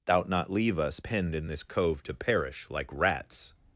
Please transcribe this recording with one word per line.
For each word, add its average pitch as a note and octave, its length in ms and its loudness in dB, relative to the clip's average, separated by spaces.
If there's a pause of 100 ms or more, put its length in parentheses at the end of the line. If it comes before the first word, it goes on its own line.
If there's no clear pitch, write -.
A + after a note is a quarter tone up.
Thou'lt F2+ 220 4
not F2+ 220 0
leave G2+ 300 2
us D2+ 200 0
penned F2+ 380 -2
in D#2+ 140 -2
this D#2 160 -6
cove E2 400 0
to - 100 -8
perish D2 560 -2
like C#2+ 240 -6
rats!" D#2 600 -2 (220)